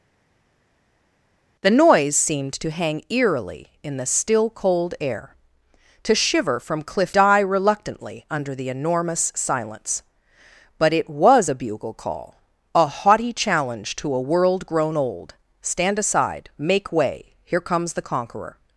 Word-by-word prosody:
The 195 - +4
noise 235 - +6
seemed 140 -4 +1
to 160 - -5
hang 155 -2 -4
eerily 245 +1 -1
in 145 -3 -9
the 125 -1 -7
still, 220 - +2
cold 180 -5 -1
air; - - -6 0.7
to 220 - +3
shiver 315 +8 +2
from 155 -2 -6
cliff 185 +2 -3
die 200 +1 +6
reluctantly 195 - -2
under 145 -3 -6
the 130 0 -8
enormous 165 +5 -1
silence. 110 -4 -3 0.7
But 160 0 +3
it 165 - 0
was 185 - +5
a 140 - -1
bugle 110 -3 -9
call, - - -10 0.3
a 165 -2 +6
haughty 210 +10 +3
challenge 145 - -2
to 150 -4 -5
a 130 - -2
world 180 +6 +1
grown 155 -1 -1
old 125 -11 -5 0.3
stand 195 +4 -1
aside, 210 -1 0
make 190 +7 -1
way, 160 -2 -2
here 175 +1 -1
comes 170 -1 -3
the 180 - -5
conqueror! 120 -8 -8
165 Hz, 135 wpm, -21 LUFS, 140-195 Hz, 0.7 s, noise